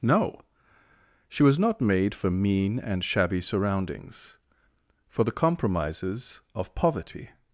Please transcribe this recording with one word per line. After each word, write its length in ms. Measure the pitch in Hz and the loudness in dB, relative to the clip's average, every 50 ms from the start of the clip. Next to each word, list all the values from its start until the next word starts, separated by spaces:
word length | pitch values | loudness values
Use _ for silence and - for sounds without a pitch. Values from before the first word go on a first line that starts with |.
| - | 2
No; 380 | 117 151 220 202 - - - - _ _ _ _ _ _ _ _ _ _ _ _ _ _ _ _ _ | 2 2 2 2 -2 -6 -10 -20 _ _ _ _ _ _ _ _ _ _ _ _ _ _ _ _ _
she 140 | - - 151 | 2 4 6
was 160 | 139 139 156 | 6 6 4
not 200 | 202 233 220 - | 2 0 2 2
made 360 | 127 104 98 92 95 104 - | 2 4 4 4 4 2 0
for 160 | - - 95 | 0 -2 0
mean 480 | 90 92 101 101 98 98 98 98 110 127 | 0 2 2 2 2 2 2 0 -2 -4
and 260 | - 113 98 92 90 | -4 -4 -4 -4 -2
shabby 380 | - - 104 92 85 98 90 | -2 0 0 2 2 0 -2
surroundings, 960 | 87 - - 98 98 101 98 98 95 85 82 - - 87 - - - - - _ _ _ _ _ _ _ _ _ _ _ _ _ _ _ | -2 -2 -2 0 0 0 0 -2 -2 -4 -8 -10 -12 -16 -16 -16 -18 -18 -20 _ _ _ _ _ _ _ _ _ _ _ _ _ _ _
for 140 | _ - 110 | _ 0 0
the 140 | 110 - - | 0 0 0
compromises 1000 | - 165 170 - - 104 90 85 78 76 82 - - 92 101 120 - - - - _ _ _ | 0 0 0 0 0 0 0 0 -2 -2 -4 -4 -6 -6 -6 -6 -8 -10 -12 -14 _ _ _
of 180 | 107 110 - _ | -8 -8 -6 _
poverty. 580 | - - 165 151 98 - - - - - - _ _ _ _ | -2 0 0 0 -2 -10 -10 -14 -14 -16 -16 _ _ _ _